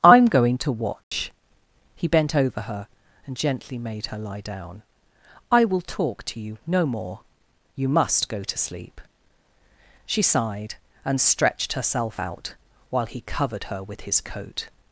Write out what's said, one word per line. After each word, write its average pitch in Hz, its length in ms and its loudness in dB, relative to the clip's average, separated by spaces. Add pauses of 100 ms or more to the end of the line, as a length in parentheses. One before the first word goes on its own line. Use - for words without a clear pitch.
I'm 240 220 10
going 123 340 4
to - 120 -2
watch." - 600 -6 (640)
He - 120 -4
bent 156 280 4
over 135 260 2
her 101 260 -8 (400)
and 131 100 -8
gently 131 420 -4
made 110 280 -6
her 107 120 -8
lie 104 220 -8
down. 95 420 -10 (720)
"I 240 140 6
will 185 160 0
talk - 440 -4
to - 140 -8
you 107 260 -8
no 175 200 2
more. 101 340 -4 (560)
You 131 140 -2
must - 400 2
go 104 120 -4
to - 160 -8
sleep." - 440 -8 (1040)
She - 160 0
sighed 110 540 0 (280)
and 135 160 0
stretched - 540 2
herself 117 480 -2
out 87 340 -8 (380)
while 120 160 0
he 120 140 -10
covered 120 440 -4
her 98 180 -6
with 98 180 -12
his - 200 -2
coat. - 480 -10 (220)